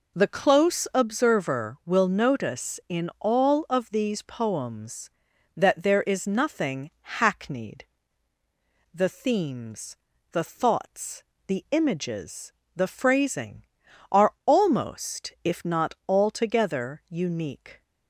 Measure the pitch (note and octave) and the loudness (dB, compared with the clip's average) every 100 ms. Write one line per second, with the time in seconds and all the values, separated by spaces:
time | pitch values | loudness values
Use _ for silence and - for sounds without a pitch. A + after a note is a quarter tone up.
0 | _ E3+ G3 - - C#4 E4+ - - C4 | _ 0 0 2 4 6 6 0 -2 0
1 | A3+ A3 A#3+ A3+ E3+ B2+ A2 C3 E3+ F#3 | 0 2 2 2 0 -4 -4 -10 0 2
2 | F#3 F#3+ A#3+ C#4 D3 B2 - - _ E3+ | 2 2 2 0 -2 -6 -10 -12 _ -6
3 | E3+ - G#3 B3 C4+ D4 D#4 B3+ A#3 G#3+ | -6 -4 0 2 2 2 0 -4 -2 -2
4 | G#3 G#3 - - A3 F3 B2 A2 A2+ - | -2 -4 -10 -4 -2 -2 -4 -8 -12 -14
5 | - _ _ _ _ - F#3 - G3+ G3+ | -18 _ _ _ _ 2 4 4 2 2
6 | - F#3+ - G#3 D4+ - D3 C3+ C#3 _ | 2 -4 -2 -2 -2 -4 -6 -6 -10 _
7 | - - A3 - - C3 A2 - - _ | -12 2 2 2 -10 -10 -10 -16 -20 _
8 | _ _ _ _ _ _ _ _ _ E3 | _ _ _ _ _ _ _ _ _ -2
9 | F#3 - C4+ A3 D3+ B2 A2+ G#2+ - - | -2 0 -2 0 -2 -6 -10 -12 -16 -18
10 | _ _ _ E3+ D#3+ - B3 F#3+ - - | _ _ _ -6 -6 0 2 2 -4 -14
11 | - - _ _ - F#3+ _ D#4 D#4 E3 | -14 -14 _ _ -6 -6 _ 0 2 -2
12 | - G#2+ F#2 - - _ _ - F#3 - | -6 -8 -10 -16 -18 _ _ -4 -4 0
13 | C4 C4+ C#4 - G#2+ G#2 _ _ _ - | 2 2 0 -4 -10 -14 _ _ _ -20
14 | - G3 G#3 _ - D#4+ G#4 G#3+ A2 - | 2 4 4 _ 4 4 6 2 -2 -10
15 | - - - _ E3 E3+ F3 E3 D#3+ - | -12 -12 -14 _ -4 -4 -2 0 -2 -4
16 | - F#3+ G#3 - A3+ A#3 G3+ C#3+ B2 D3+ | 0 2 2 0 0 2 0 -2 -6 -10
17 | _ E3 F3+ E3 D#3 B2 - - _ _ | _ -4 -2 -2 -6 -8 -18 -20 _ _